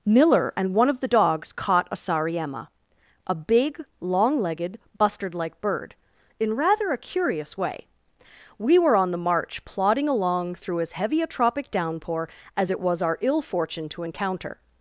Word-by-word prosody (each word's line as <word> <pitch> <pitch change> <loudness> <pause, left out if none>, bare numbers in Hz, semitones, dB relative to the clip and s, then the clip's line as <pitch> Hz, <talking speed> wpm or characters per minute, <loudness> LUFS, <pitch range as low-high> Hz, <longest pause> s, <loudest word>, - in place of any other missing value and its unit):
Miller 255 +10 +6
and 190 -1 -1
one 235 +6 +5
of 280 -3 -1
the 260 - -2
dogs 210 -10 +3
caught 180 -2 +2
a - - -3
sariema, 160 -4 0 0.6
a 185 - 0
big, 235 - +2 0.2
long 200 +11 +2
legged, 175 +2 -4 0.2
bustard 205 -3 +1
like 165 -1 -6
bird, 210 - -3 0.5
in 220 0 0
rather 395 - +2
a - - 0
curious 165 - -2
way. 185 -2 -5 0.7
We 285 - +5
were 315 -10 +5
on 190 -2 +3
the 175 - -2
march, 175 -1 -1
plodding 215 +9 +1
along 180 -7 0
through 175 -1 -4
as 165 - -4
heavy 215 - 0
a 325 - -1
tropic 245 +2 0
downpour 165 -3 -3 0.3
as 190 -1 +1
it - - -1
was 180 -1 0
our 165 -1 0
ill 290 +5 +2
fortune 165 - -4
to 170 +2 -8
encounter. 185 +2 -5
190 Hz, 170 wpm, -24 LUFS, 170-235 Hz, 0.7 s, Miller